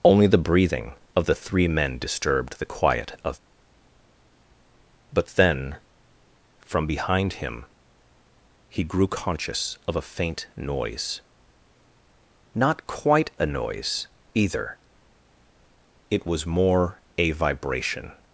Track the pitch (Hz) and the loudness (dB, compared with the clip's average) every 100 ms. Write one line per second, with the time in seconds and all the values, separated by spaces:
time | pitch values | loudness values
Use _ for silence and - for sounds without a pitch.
0 | 175 98 104 90 78 87 90 67 55 - | 8 8 8 6 4 4 4 0 -8 -16
1 | _ - 82 - - 95 87 78 71 62 | _ -2 0 -2 0 0 2 2 -2 -4
2 | 62 - 76 67 64 - - - 73 60 | -8 -6 -2 -2 -4 -10 -10 0 0 0
3 | 57 - 73 67 _ _ _ _ _ _ | -6 -8 -8 -8 _ _ _ _ _ _
4 | _ _ _ _ _ _ _ _ _ _ | _ _ _ _ _ _ _ _ _ _
5 | _ - - - 90 69 67 - _ _ | _ -4 -2 4 4 4 -6 -10 _ _
6 | _ _ _ _ _ _ - 90 78 76 | _ _ _ _ _ _ -4 -2 0 -4
7 | - 92 95 - 65 58 - _ _ _ | 0 0 0 -4 -10 -10 -16 _ _ _
8 | _ _ _ _ _ _ _ - 80 92 | _ _ _ _ _ _ _ -6 -2 0
9 | 95 - - 82 - - - - - 80 | 0 0 -4 -4 -6 -6 -8 -6 -4 -4
10 | - - 85 80 - - 69 69 57 55 | -6 -4 -4 -4 -12 -10 -6 -4 -6 -6
11 | - - _ _ _ _ _ _ _ _ | -10 -10 _ _ _ _ _ _ _ _
12 | _ _ _ _ _ 110 135 160 - - | _ _ _ _ _ 0 0 0 -6 -4
13 | 147 151 156 - 80 69 57 52 - - | 4 4 2 -2 -2 -2 -6 -6 -8 -8
14 | - _ _ 110 101 - - - _ _ | -10 _ _ 0 0 -2 -8 -14 _ _
15 | _ _ _ _ _ _ _ _ _ _ | _ _ _ _ _ _ _ _ _ _
16 | _ 101 85 82 80 82 92 90 90 - | _ -4 -2 -4 -2 2 4 4 2 -2
17 | _ - 82 78 78 71 71 64 - - | _ -2 0 2 0 0 -4 -4 -6 -8
18 | - - _ | -12 -20 _